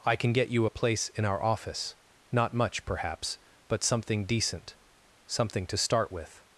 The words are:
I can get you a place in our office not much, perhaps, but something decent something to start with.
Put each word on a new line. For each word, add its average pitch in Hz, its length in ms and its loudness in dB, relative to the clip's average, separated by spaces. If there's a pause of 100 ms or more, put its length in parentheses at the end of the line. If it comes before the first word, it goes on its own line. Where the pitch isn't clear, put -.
I 117 100 4
can 117 180 2
get 127 160 2
you 117 160 4
a 110 60 4
place 113 420 0
in 110 140 -2
our 98 180 0
office - 520 -2 (360)
not 117 220 2
much, 117 320 0
perhaps, - 540 -4 (300)
but 110 140 -2
something 107 440 0
decent 107 500 -2 (520)
something 104 380 -2
to 104 100 -4
start 113 340 2
with. 85 320 -10 (140)